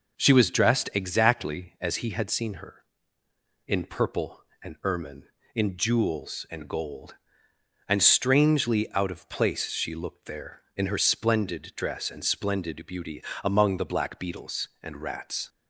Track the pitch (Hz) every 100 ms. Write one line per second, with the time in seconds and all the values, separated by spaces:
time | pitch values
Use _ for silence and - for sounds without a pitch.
0 | _ _ - 131 113 - 110 131 - 101
1 | 92 107 110 123 78 78 90 _ 87 -
2 | 120 98 107 - 113 87 80 - _ _
3 | _ _ _ _ _ _ - 98 85 -
4 | 117 - 78 - _ _ 90 78 98 87
5 | 73 69 - _ _ 113 104 90 113 120
6 | 98 78 67 - - 80 71 80 78 67
7 | - - _ _ _ _ _ _ - 101
8 | - - 127 135 151 151 - 110 107 98
9 | 98 90 - - 110 - - - - 80
10 | 85 _ - 76 69 - _ - 98 104
11 | - - 113 110 95 82 - - 85 67
12 | - 73 - - 101 98 82 78 78 90
13 | 80 73 - - 98 98 104 92 87 90
14 | 73 - 90 82 - - - _ 82 71
15 | 73 65 - - - _